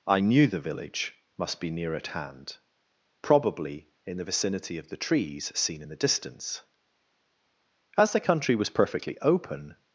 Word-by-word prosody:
I 100 0 +5
knew 120 +9 +7
the 95 -7 -4
village 70 - -5 0.2
must - - -4
be 85 - -5
near 80 0 -4
at - - -5
hand, 70 -1 -9 0.6
probably 75 +1 +2
in 90 - -8
the 90 - -6
vicinity 95 -2 -2
of 80 - -12
the - - -11
trees 75 0 -1
seen 80 -3 0
in 75 - -15
the 80 - -13
distance. - - -1 1.3
As 210 0 +7
the 225 - +3
country 155 - +3
was 105 -2 0
perfectly - - 0
open 135 - 0
90 Hz, 155 wpm, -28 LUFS, 75-120 Hz, 1.3 s, knew